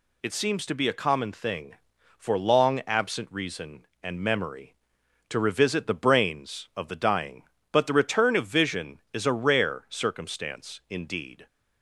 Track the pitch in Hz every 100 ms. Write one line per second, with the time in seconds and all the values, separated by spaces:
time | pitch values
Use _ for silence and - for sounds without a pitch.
0 | _ _ 117 - 208 202 - 135 131 -
1 | 147 139 113 - 117 90 71 - _ _
2 | _ _ - 101 101 123 131 135 - 110
3 | 104 - 87 98 92 - 78 73 _ _
4 | 90 87 101 110 82 67 65 _ _ _
5 | _ _ _ 120 107 98 139 156 - 85
6 | 127 131 98 76 69 - - - 85 87
7 | 113 98 71 64 _ _ _ 151 151 143
8 | 139 - 240 214 107 143 156 95 76 71
9 | _ 113 135 120 135 139 87 65 _ -
10 | 113 - 82 - 78 65 - - _ 92
11 | 80 87 65 64 - _ _ _